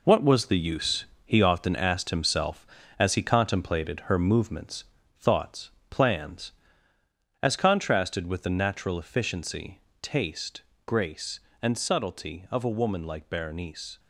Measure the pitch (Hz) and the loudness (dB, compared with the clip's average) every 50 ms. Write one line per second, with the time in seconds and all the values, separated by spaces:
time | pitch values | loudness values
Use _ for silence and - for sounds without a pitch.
0 | _ 175 208 220 143 143 135 120 - - 98 90 80 82 80 76 - - - - | _ 6 6 6 8 6 4 4 4 2 0 2 2 0 -4 -2 -2 -4 -4 -4
1 | - - - _ _ - - 110 101 90 87 85 - 92 90 62 90 92 87 90 | -6 -12 -20 _ _ 2 4 6 6 6 4 2 0 -2 0 0 0 0 0 0
2 | - - - 82 80 - - 80 73 73 - - - - - - - - - - | -2 -4 -4 -2 -2 0 0 0 -2 -2 -6 -8 -20 -20 -20 -20 -20 -20 0 0
3 | 95 98 - - 104 - - 117 117 - - 92 85 - 87 80 80 82 85 - | 2 2 2 0 0 4 4 4 4 2 0 -2 -2 -2 -2 -2 -2 -4 -8 -10
4 | - - 98 90 87 92 110 120 104 - - 73 - - - - - _ _ _ | -2 0 2 2 4 4 4 4 2 0 -6 -10 -10 -12 -14 -14 -14 _ _ _
5 | _ _ _ _ - 123 104 80 78 - - - - - _ _ _ _ - - | _ _ _ _ 2 2 2 2 0 -6 -14 -16 -18 -18 _ _ _ _ 0 2
6 | 139 123 101 78 76 76 82 87 - - _ _ _ _ _ _ _ _ _ _ | 2 2 2 -2 -6 -10 -14 -14 -16 -18 _ _ _ _ _ _ _ _ _ _
7 | _ _ _ _ _ _ _ _ - 139 - - - 190 202 202 - - 123 98 | _ _ _ _ _ _ _ _ -2 -2 -2 2 2 2 2 2 2 2 2 2
8 | 92 - - 98 85 87 92 90 - 90 90 92 98 98 95 - - 98 90 85 | 2 0 -4 -6 -4 -4 -6 -4 -2 -2 0 2 0 0 -2 -4 -6 -4 -4 -4
9 | 85 - - 127 110 - - 87 - - - 80 - - - _ _ _ _ _ | -8 -4 -4 -4 -2 -2 -6 -6 -8 -8 -8 -8 -10 -12 -16 _ _ _ _ _
10 | - - - 147 107 80 85 - - - _ - _ _ _ _ _ - 113 113 | -14 -4 -2 -2 -2 -2 -6 -10 -12 -12 _ -16 _ _ _ _ _ -2 0 0
11 | 95 80 78 - - - - - _ _ _ _ - 117 117 - - - 190 160 | 0 -2 -6 -12 -12 -12 -12 -14 _ _ _ _ -4 -2 -2 -2 -2 0 0 0
12 | 117 90 - - - 82 80 87 95 - - 127 117 123 107 107 120 110 98 87 | 0 -4 -8 -8 -10 -10 -10 -10 -10 -6 -6 -2 -2 -2 -2 0 -2 -2 -2 -4
13 | 80 80 78 80 76 _ 87 85 82 78 78 85 87 80 76 - - - - _ | -6 -6 -8 -10 -8 _ -6 -6 -6 -6 -6 -8 -8 -10 -10 -14 -16 -16 -16 _
14 | _ | _